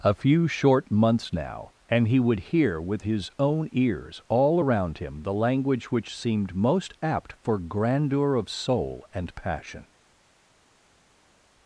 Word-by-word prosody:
A 100 - +4
few 155 - +4
short 135 -3 +3
months 115 +2 +3
now, 75 -8 -7
and 115 0 +3
he 130 +4 +4
would 120 -4 +2
hear 140 - +1
with 95 +3 -5
his 105 -3 -3
own 150 +3 +1
ears 125 -5 -1
all 150 +6 +4
around 105 - +1
him 75 +3 -10
the 100 - -3
language 130 +4 0
which 115 -4 -2
seemed 105 -6 -2
most 135 - +1
apt 160 0 -3
for 110 -3 0
grandeur 135 - 0
of 110 -6 -1
soul 65 -2 -3
and 85 -2 -8
passion. - - -8
115 Hz, 145 wpm, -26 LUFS, 100-140 Hz, -, A